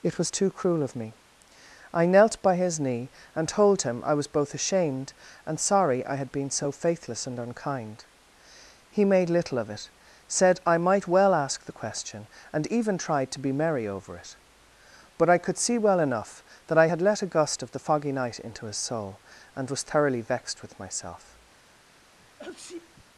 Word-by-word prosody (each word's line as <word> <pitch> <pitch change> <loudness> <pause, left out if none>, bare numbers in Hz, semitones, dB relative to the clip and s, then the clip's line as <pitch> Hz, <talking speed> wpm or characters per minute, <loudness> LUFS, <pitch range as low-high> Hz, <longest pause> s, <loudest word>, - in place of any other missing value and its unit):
It 170 - -2
was 175 -2 0
too 195 -1 +1
cruel 175 -3 -1
of 135 -2 -5
me. 110 -2 -9 0.8
I 170 -1 +3
knelt 205 +5 +6
by 190 -2 +4
his 175 -2 0
knee, 130 -2 -4 0.2
and 160 0 -2
told 200 +1 +4
him 120 -3 -5
I 150 - +1
was 145 -1 -1
both 145 -1 -2
ashamed 150 -5 -1 0.3
and 155 -1 -5
sorry 180 -12 +3
I 140 - -4
had 140 -2 -7
been 140 -1 -5
so 140 +2 -1
faithless 140 -6 -4
and 125 -2 -8
unkind. 120 -2 -8 0.8
He 210 -1 +2
made 185 -3 +4
little 170 -6 0
of 110 -3 -3
it, 105 0 -11 0.4
said 185 -1 +4
I 170 -1 +5
might 185 +3 +2
well 190 +2 +6
ask 140 -5 -2
the - - -16
question, 105 0 -8 0.3
and 155 0 -1
even 220 -3 0
tried 145 -6 -2
to - - -7
be 135 0 -2
merry 145 -5 -1
over 95 -3 -10
it; 90 - -17 0.8
but 165 +1 +4
I 175 - +8
could 175 +1 -4
see 240 0 +2
well 205 -5 +4
enough 145 -6 -3 0.2
that 160 0 +3
I 160 - +9
had 170 +1 0
let 210 +2 +2
a - - -1
gust 155 -6 +1
of 130 -2 -11
the 135 - -8
foggy 150 -3 0
night 125 -4 -4
into 115 0 -13
his 105 -2 -7
soul, 105 -5 -5 0.4
and 135 -1 -6
was 135 -2 -3
thoroughly 145 -5 +1
vexed 120 +2 -5
with - - -19
myself. - - -10
150 Hz, 185 wpm, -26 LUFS, 130-180 Hz, 0.8 s, I